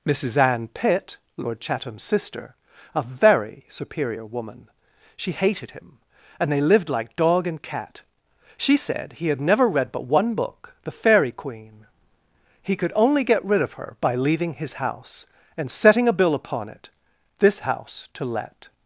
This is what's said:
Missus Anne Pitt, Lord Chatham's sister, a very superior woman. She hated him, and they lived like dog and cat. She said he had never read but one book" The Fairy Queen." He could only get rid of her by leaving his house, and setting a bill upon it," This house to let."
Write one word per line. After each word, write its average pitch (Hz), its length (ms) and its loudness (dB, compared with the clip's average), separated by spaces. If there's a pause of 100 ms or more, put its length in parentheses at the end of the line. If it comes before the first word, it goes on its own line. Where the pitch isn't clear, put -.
Missus 135 320 -2
Anne 127 380 2
Pitt, - 440 -2 (200)
Lord 117 220 -6
Chatham's 120 440 -8
sister, - 520 -4 (400)
a 151 80 -2
very 127 640 2
superior 117 580 -6
woman. 110 420 -10 (480)
She - 160 -8
hated 175 400 -2
him, - 280 -20 (400)
and - 120 0
they 143 100 2
lived 165 280 4
like 117 260 -4
dog 170 300 2
and 160 160 -6
cat. - 400 -10 (560)
She 277 200 2
said - 400 -4
he 165 120 -4
had 139 120 0
never 214 280 4
read 143 240 0
but - 140 -6
one 196 280 2
book" - 420 -6 (100)
The 156 80 -8
Fairy 190 400 4
Queen." 110 520 -14 (800)
He 196 140 -2
could 175 180 -2
only 277 300 4
get 220 180 2
rid 196 200 2
of - 120 -4
her - 240 -12
by 131 160 0
leaving 151 380 0
his 156 220 -8
house, - 500 -8 (320)
and 139 140 -6
setting 226 380 6
a 226 40 0
bill 170 220 2
upon 117 320 -6
it," - 220 -20 (500)
This 202 220 4
house - 540 -8
to 147 100 -8
let." - 440 -8 (180)